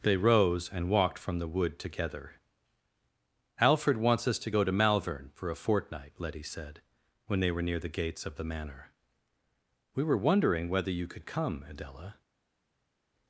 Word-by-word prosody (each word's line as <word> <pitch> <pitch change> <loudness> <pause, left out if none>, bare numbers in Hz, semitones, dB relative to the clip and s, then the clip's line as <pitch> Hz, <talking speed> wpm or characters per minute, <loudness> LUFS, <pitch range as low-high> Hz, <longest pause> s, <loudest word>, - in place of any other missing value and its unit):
They 100 -2 +4
rose 95 -5 +4
and 90 -2 -4
walked 95 -3 +3
from 90 -3 -4
the 85 -1 -4
wood 85 -1 -1
together. - - -7 1.2
'Alfred 145 -3 +5
wants 120 +2 +2
us 120 - +1
to 110 - -6
go 105 -1 +3
to 95 - -1
Malvern 105 -1 +2
for - - -6
a - - -4
fortnight,' - - -2
Letty 75 - -7
said, 75 +1 -10 0.5
when 95 - -1
they 90 -1 +2
were 85 0 -3
near 85 -1 -1
the 85 - -7
gates 80 +1 -5
of - - -8
the - - -7
Manor. 75 -4 -9 1.0
'We 135 - 0
were 155 - +2
wondering 85 - +3
whether 95 0 0
you 90 -1 -3
could - - -14
come, - - -4
Adela? 85 +10 -13
90 Hz, 165 wpm, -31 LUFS, 85-105 Hz, 1.2 s, Alfred